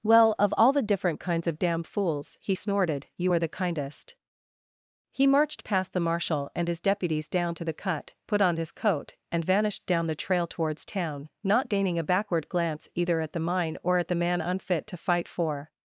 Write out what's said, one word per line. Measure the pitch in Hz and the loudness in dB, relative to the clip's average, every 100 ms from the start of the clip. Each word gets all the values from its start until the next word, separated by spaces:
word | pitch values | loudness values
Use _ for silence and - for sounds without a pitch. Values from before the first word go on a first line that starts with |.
"Well, | 208 226 226 208 | 6 6 6 4
of | 196 - | 2 4
all | 240 | 4
the | 277 | 4
different | 208 196 180 151 | 2 2 0 -2
kinds | - 170 | -2 0
of | 165 156 | 0 0
damn | 170 170 | 0 0
fools," | 165 - 190 147 143 - | -2 -2 0 -2 -4 -8
he | - | -2
snorted, | 190 - 202 175 143 - - | -2 0 0 0 -2 -6 -2
"you | 180 | 0
are | 175 | 2
the | 165 | 0
kindest." | - 180 156 139 - - - _ _ _ _ _ _ _ _ _ | -2 -2 -2 -4 -8 -10 -16 _ _ _ _ _ _ _ _ _
He | - | 2
marched | 277 277 294 - | 4 4 2 -4
past | - 196 185 | -2 -2 0
the | 180 | -2
marshal | 170 170 - 151 139 | 0 -2 -2 -2 -2
and | - 175 | -4 -2
his | 170 | 0
deputies | 196 202 165 156 - | 0 0 0 -2 -2
down | 180 175 | -2 -2
to | 170 | -2
the | 160 | -4
cut, | - 196 156 - _ - | -4 -4 -4 -6 _ -4
put | 208 | 0
on | 190 165 | 2 0
his | 165 | -4
coat, | - 220 156 - - _ | -2 0 0 -4 -18 _
and | 170 | -4
vanished | 160 190 214 - | 2 2 0 -4
down | - 170 165 | -2 0 0
the | |
trail | 156 - 180 170 | -4 0 0 0
towards | - 160 151 | -2 -2 -2
town, | - 202 165 143 143 _ | -6 -4 -4 -6 -10 _
not | 190 220 269 | 0 0 2
deigning | 196 196 170 | 0 2 0
a | |
backward | 156 180 214 165 - | 0 -2 0 -2 0
glance | 175 170 151 - | -2 -2 -4 -6
either | - 175 165 | -2 0 0
at | 160 | -2
the | 170 | -2
mine | 165 185 165 160 | -2 0 -2 -4
or | 175 180 | 0 0
at | 170 | 0
the | 170 | 0
man | 170 180 | 2 0
unfit | 165 185 - 165 - | -2 -4 0 -2 -2
to | 175 | -6
fight | - 175 170 | 0 0 -2
for. | - 160 143 147 _ | -2 -2 -2 -8 _